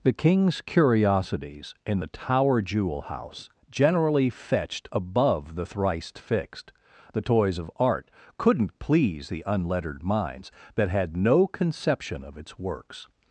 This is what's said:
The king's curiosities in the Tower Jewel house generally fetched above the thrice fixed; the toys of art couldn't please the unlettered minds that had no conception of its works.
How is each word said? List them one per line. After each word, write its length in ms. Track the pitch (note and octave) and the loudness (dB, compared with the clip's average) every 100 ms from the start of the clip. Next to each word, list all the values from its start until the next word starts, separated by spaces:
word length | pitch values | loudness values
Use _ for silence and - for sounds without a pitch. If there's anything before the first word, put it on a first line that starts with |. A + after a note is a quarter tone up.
The 100 | C3+ | 2
king's 480 | - D#3 F#3+ F#3+ - | 4 4 4 2 0
curiosities 1120 | - - C#3+ A2+ G#2 G2 F2+ F2 C#2+ D2 C2+ - | 0 4 4 6 4 2 0 -6 -6 -14 -16 -12
in 140 | - G2 | -4 -4
the 100 | F2+ | -4
Tower 540 | - - C3 C#3 B2 | -10 -2 2 2 2
Jewel 400 | F#2+ G#2+ F#2 C#2+ | 0 -2 0 -4
house 480 | - C2 - - - _ _ | -8 -12 -12 -16 -20 _ _
generally 600 | - D3 F3+ D#3+ D3 B2+ | 2 2 4 2 2 2
fetched 580 | - - B2 - - - | -2 -2 -2 -2 -10 -6
above 640 | G#2 F2+ G#2+ C3+ E2+ D2 E2 | -4 -2 0 2 2 -2 -8
the 100 | |
thrice 480 | E2 G2+ G2 E2 - | -6 -2 -2 -2 -8
fixed; 600 | - - A2 - - - _ _ - - | -18 -4 -2 -2 -14 -20 _ _ -20 -8
the 60 | A2+ | -6
toys 380 | G2+ A2+ G2+ F2 | 2 2 2 -2
of 100 | E2 - | -8 -2
art 280 | B2+ D2+ - - - - | 0 0 -6 -20 -20 0
couldn't 400 | A3+ F#3 A2 _ | 2 4 0 _
please 500 | - D#3+ A#2+ D2+ C#2 | 0 2 2 -2 -8
the 140 | D#2+ | -6
unlettered 600 | F#2+ G#2 F2 F2+ D#2+ C#2+ | -2 -2 0 -2 -4 -6
minds 480 | F2 G#2+ D#2+ C2 - - - | -2 0 -2 -8 -16 -20 -8
that 160 | - G2 | -2 0
had 260 | G2 F2 E2+ | 0 -2 0
no 300 | G#2 D3+ F#3+ | 4 4 4
conception 760 | - F3 - - C#3+ - C#2 | 0 -4 -2 -4 -4 -6 -10
of 140 | C2+ C#2+ | -10 -14
its 220 | D2+ - | -16 -8
works. 500 | F#2 C2+ - - - _ _ | -8 -8 -10 -18 -20 _ _